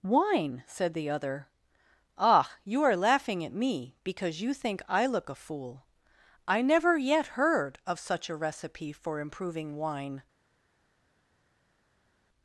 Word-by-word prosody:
"Wine!" 210 - +2
said 175 -3 -3
the 155 -3 -3
other. 140 -2 -5 0.7
"Ah! - - +6
you 240 +9 -1
are 270 -7 +6
laughing 220 - +3
at - - -11
me, 190 - -3
because 180 -2 -4
you 245 +5 -1
think 235 -9 -4
I 185 +6 +4
look 250 - -2
a 140 - -8
fool! 130 -4 -11 0.6
I 225 - +3
never 330 +5 +6
yet 295 +1 +1
heard 280 - +2
of 175 -2 -3
such 175 -1 -4
a 165 - -5
recipe 155 -1 -7
for 155 0 -6
improving 155 -1 -7
wine." 140 -3 -6
175 Hz, 135 wpm, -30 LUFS, -, 0.7 s, Ah